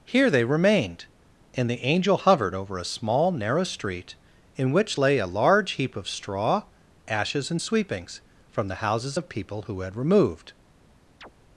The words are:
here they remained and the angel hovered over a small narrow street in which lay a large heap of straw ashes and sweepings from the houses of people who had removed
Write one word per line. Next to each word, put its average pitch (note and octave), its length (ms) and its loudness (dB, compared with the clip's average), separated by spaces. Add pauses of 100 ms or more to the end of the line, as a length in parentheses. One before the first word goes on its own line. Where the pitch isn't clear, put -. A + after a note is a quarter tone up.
here C4 240 2
they B2+ 160 4
remained D3+ 600 2 (480)
and B2 160 0
the A#2+ 120 -4
angel F3 360 2
hovered A#2+ 380 4
over G2 220 -6
a F2 80 -6
small C3 460 0
narrow C3+ 320 0
street F#2 520 -6 (400)
in C3 160 0
which F#3+ 280 0
lay C#3 200 4
a F#2+ 100 0
large D#3 440 2
heap - 240 -4
of G2+ 120 -10
straw A2+ 600 -4 (400)
ashes A2 440 -4
and E3+ 100 -4
sweepings A#2 640 -4 (260)
from G#2+ 200 -4
the F#2+ 180 -6
houses A#2 320 -2
of F3+ 120 -4
people G#2 360 -8
who F#2+ 160 -8
had F#2+ 160 -8
removed C#3 580 2 (1040)